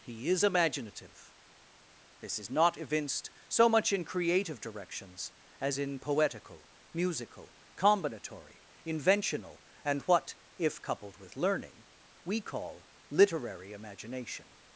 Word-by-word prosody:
He 115 Hz, 0 st, -6 dB
is 185 Hz, +1 st, +4 dB
imaginative. 170 Hz, -, 0 dB, 0.9 s
This -, -, -3 dB
is 105 Hz, -2 st, -8 dB
not 170 Hz, +2 st, +4 dB
evinced 150 Hz, -2 st, -2 dB, 0.2 s
so 230 Hz, -, +7 dB
much 225 Hz, -2 st, +5 dB
in 190 Hz, -4 st, 0 dB
creative 180 Hz, -2 st, 0 dB
directions 100 Hz, -4 st, -8 dB, 0.3 s
as 140 Hz, 0 st, -1 dB
in 140 Hz, -1 st, -3 dB
poetical, 145 Hz, -5 st, -1 dB, 0.2 s
musical, 170 Hz, -8 st, -4 dB, 0.2 s
combinatory, 195 Hz, -, 0 dB, 0.2 s
inventional 170 Hz, +6 st, +1 dB, 0.2 s
and 145 Hz, -2 st, 0 dB
what, 175 Hz, -2 st, +3 dB, 0.2 s
if 160 Hz, -3 st, -1 dB
coupled 100 Hz, -3 st, -6 dB
with -, -, -17 dB
learning, -, -, -2 dB, 0.4 s
we 205 Hz, +6 st, -2 dB
call -, -, -8 dB, 0.2 s
literary 120 Hz, -, +3 dB
imagination. 110 Hz, +4 st, -9 dB
150 Hz, 115 wpm, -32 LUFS, 115-180 Hz, 0.9 s, so